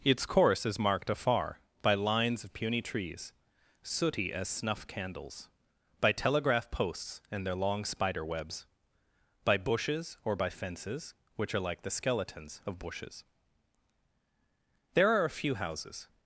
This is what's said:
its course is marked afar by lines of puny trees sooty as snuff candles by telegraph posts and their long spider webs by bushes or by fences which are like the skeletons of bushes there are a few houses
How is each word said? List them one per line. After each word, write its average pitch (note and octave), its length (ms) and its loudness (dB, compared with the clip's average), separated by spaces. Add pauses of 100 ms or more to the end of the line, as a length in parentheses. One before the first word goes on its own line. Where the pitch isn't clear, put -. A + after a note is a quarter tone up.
its C3+ 220 4
course C#3+ 400 6
is G#2+ 140 0
marked G2+ 320 2
afar G2 480 0 (240)
by G#2 100 6
lines A2 500 2
of G2+ 100 -14
puny A2+ 280 -2
trees F#2 520 -8 (500)
sooty A#2 500 -2
as F#2+ 160 -4
snuff - 380 -2
candles F2+ 600 -10 (520)
by G#2+ 120 6
telegraph C3+ 600 2
posts - 580 -4
and G2 160 -4
their F#2 80 -2
long G2+ 320 0
spider F#2 400 -2
webs D#2+ 400 -6 (800)
by G#2 120 6
bushes D3+ 680 -2
or G#2+ 120 0
by F2+ 140 0
fences G2 640 -8 (220)
which G#2+ 180 -2
are G#2+ 60 2
like F2 240 -4
the G2 80 -6
skeletons F#2 760 -4
of F#2 140 -6
bushes - 440 -10 (1700)
there F#3+ 140 8
are A3 140 4
a D#3 60 2
few - 240 -2
houses F2 540 -6 (180)